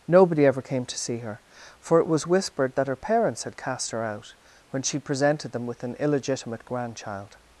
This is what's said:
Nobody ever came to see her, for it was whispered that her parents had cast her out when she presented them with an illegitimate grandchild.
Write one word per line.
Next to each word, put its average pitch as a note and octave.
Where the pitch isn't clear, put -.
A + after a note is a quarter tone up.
Nobody E3+
ever C3+
came B2+
to -
see A#2+
her, A2+
for E3
it E3
was D#3+
whispered E3+
that C3+
her C3+
parents G#3+
had A#2
cast -
her A2+
out G#2+
when C3+
she C#3+
presented C#3+
them A#2+
with A#2+
an B2
illegitimate C3
grandchild. A2+